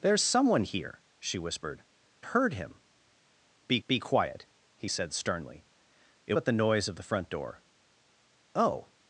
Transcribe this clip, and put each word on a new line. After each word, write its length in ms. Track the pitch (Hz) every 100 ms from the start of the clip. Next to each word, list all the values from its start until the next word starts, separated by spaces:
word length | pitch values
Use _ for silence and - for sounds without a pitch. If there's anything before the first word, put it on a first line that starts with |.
"There's 200 | 190 208
someone 420 | - 240 269 165
here," 380 | 92 95 76 - _ _
she 200 | - 98
whispered; 440 | 85 - 78 69 _ _ _ _
"heard 320 | - 233 254
him." 240 | 107 78 - _ _ _ _ _ _ _ _ -
"Be 140 | 123 -
be 140 | 127
quiet!" 480 | - 123 80 - - _ _ _
he 120 | 104
said 240 | - 87
sternly. 520 | - - 87 65 - _ _ _ _ _ _ -
"It 100 |
but 120 | 104
the 80 | -
noise 360 | 113 110 107 101
of 80 | 87
the 60 |
front 260 | - 101 87
door." 340 | 82 64 - _ _ _ _ _ _ _ _ _
"Oh! 320 | - 226 64 - _